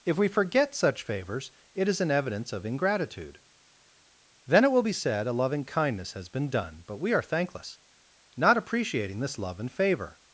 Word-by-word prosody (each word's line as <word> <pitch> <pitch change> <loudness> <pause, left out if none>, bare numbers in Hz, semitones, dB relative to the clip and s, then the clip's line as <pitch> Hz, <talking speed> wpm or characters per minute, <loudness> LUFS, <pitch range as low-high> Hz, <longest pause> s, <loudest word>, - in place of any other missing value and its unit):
If 170 -1 +1
we 205 0 +4
forget 215 +8 +2
such 280 - +1
favors 110 +6 -6 0.2
it 190 0 0
is 200 -2 +1
an 170 -5 +1
evidence 130 -6 -1
of 105 0 -7
ingratitude. 185 - -2 1.1
Then - - +8
it 275 - +6
will 250 -1 +5
be 225 -3 -1
said 105 - -1
a - - 0
loving 130 +4 0
kindness 130 - -2
has 95 -2 -11
been 135 +8 -4
done 85 -10 -4
but 105 - -10
we 200 +7 -1
are - - +4
thankless, 170 +3 -4 0.6
not 235 - +7
appreciating 210 - -2
this 140 -1 -4
love 95 -1 -7
and 125 +3 -6
favor. 190 +1 -1
140 Hz, 185 wpm, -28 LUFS, -, 1.1 s, Then